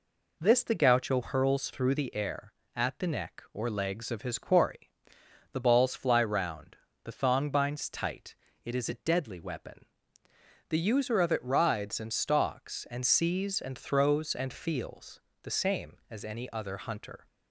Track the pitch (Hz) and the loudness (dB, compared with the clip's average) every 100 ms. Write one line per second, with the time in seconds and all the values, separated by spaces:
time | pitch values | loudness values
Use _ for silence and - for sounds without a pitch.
0 | _ _ _ _ 170 247 - 202 135 127 | _ _ _ _ 4 4 2 4 6 4
1 | - 131 - 131 135 135 - - 127 135 | 4 -2 0 0 2 2 -2 0 2 2
2 | 135 107 101 73 - _ _ - 123 _ | -2 -2 -4 -6 -12 _ _ -4 -4 _
3 | 175 120 82 - - - 117 104 98 98 | -2 -2 -4 -12 -14 -4 -2 0 -2 -4
4 | - 110 127 117 - 185 117 - _ _ | -6 -6 -4 -6 4 4 4 -2 _ _
5 | _ - - - _ 131 120 120 127 - | _ -20 -20 -20 _ 0 4 6 4 0
6 | 127 120 113 104 87 78 73 - _ _ | 2 2 2 0 -2 -6 -14 -20 _ _
7 | - - 131 127 147 139 139 147 - - | -12 -2 2 2 2 0 0 -2 -8 -4
8 | 85 64 - - _ _ - 123 120 117 | -6 -6 -16 -20 _ _ -4 -4 -2 -4
9 | - 170 127 90 90 80 - - - _ | 0 0 0 -8 -8 -8 -10 -18 -20 _
10 | _ _ _ _ _ _ _ 165 175 262 | _ _ _ _ _ _ _ 0 2 2
11 | 254 220 170 156 123 135 165 113 104 - | 2 2 2 2 2 2 4 2 -2 -6
12 | 110 - - 151 92 - - - - 123 | -4 -4 0 2 2 -2 -12 -12 -8 -4
13 | 123 - 170 185 196 185 - 131 - 139 | 0 2 2 0 -2 -4 -6 -10 0 2
14 | 143 147 156 - 135 - - 147 82 - | 4 2 -2 -4 -4 -4 -2 -2 -4 -10
15 | - - _ _ - - 190 170 78 - | -20 -20 _ _ -6 -2 -2 -2 -6 -16
16 | _ 107 107 110 123 113 98 98 - 104 | _ -10 -6 -6 -6 -6 -6 -6 -6 -8
17 | - 104 _ _ _ | -8 -16 _ _ _